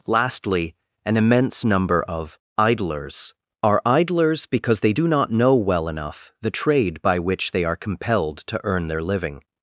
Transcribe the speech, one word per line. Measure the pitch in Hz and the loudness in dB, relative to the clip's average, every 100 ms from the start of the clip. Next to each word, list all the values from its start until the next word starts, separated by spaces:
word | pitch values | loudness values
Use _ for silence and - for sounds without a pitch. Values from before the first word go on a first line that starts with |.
| - | 0
Lastly, | 113 127 - 104 92 82 _ _ _ | 0 0 -2 0 -2 -2 _ _ _
an | - 113 | -2 2
immense | 110 123 131 - | 4 4 2 -2
number | 117 95 92 87 | 0 2 2 0
of | - 82 78 - _ - | 0 -6 -8 -14 _ 0
"idlers" | 110 120 90 73 69 - - _ _ _ | 2 2 -2 -6 -8 -10 -12 _ _ _
are | 110 104 | 2 2
idlers | 117 135 175 170 160 160 | 4 2 2 2 0 0
because | - 120 - 110 | -4 -4 0 2
they | 110 | 2
do | 107 165 | 2 0
not | 147 131 | 0 0
know | 113 123 | 2 4
well | 135 98 90 80 | 4 2 0 -2
enough | 78 76 - - _ | -6 -8 -12 -20 _
the | 110 | -6
trade | - 151 147 95 80 | -2 0 2 0 0
by | 98 90 | 0 0
which | 87 92 - | 0 -2 -2
they | 95 | -2
are | 82 82 | -2 -4
compelled | 107 90 - 110 78 78 - | -6 -6 0 0 0 -6 -8
to | 110 | -6
earn | 104 92 82 | -2 -2 -2
their | 80 | -4
living. | 82 98 85 69 _ _ | -2 -4 -4 -8 _ _